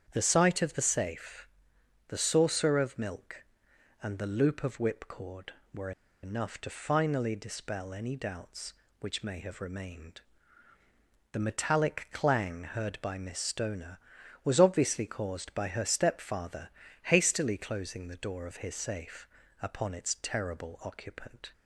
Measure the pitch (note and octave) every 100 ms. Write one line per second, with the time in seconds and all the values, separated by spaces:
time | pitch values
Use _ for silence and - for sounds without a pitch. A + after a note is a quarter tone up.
0 | - A#2 - E3+ F3+ F3 D#3+ - - -
1 | F2+ E2 - - - _ _ _ _ _
2 | - G2+ - D#3+ D#3+ - D#3 C#3+ C3 -
3 | G#2+ F2 _ - - _ _ _ _ _
4 | A2 G2 G2+ G#2 C#3+ D3 C3+ - A2+ -
5 | - - F#2 F#2 F#2+ - _ G2 F#2+ F#2+
6 | _ _ F#2+ A2+ G#2+ - A2 - - D3+
7 | D#3 C#3 A#2 G#2+ G#2+ - - G2+ F#2+ F#2+
8 | A#2 C3+ G#2+ F2 - - - - _ _
9 | G2+ - G#2+ F2+ F#2 F2+ F#2 F#2+ F#2 D#2+
10 | D#2+ - _ _ _ - - _ _ _
11 | _ _ _ A2 G#2+ - - D#3 D3+ -
12 | - - D3+ B2+ F#2+ E2+ F2 A#2 G#2+ -
13 | G2 F#2+ F#2 E2+ - - A2 G2 E2 F2+
14 | - - - - C#3+ C3 F#3 F#3 C#3 -
15 | G#2+ - G2+ F#2 - - G2+ G#2+ G2+ -
16 | E3+ - - G2 F2 E2+ E2 - - -
17 | - F3+ - - C#3 G2+ - G#2+ F2+ F#2
18 | F2 F2 G#2+ F2+ F2 - G2 - - F#2
19 | E2 - - - - _ G2 - G#2 F2
20 | - - - A2+ F#2 E2 E2 - G2 -
21 | - - - - - _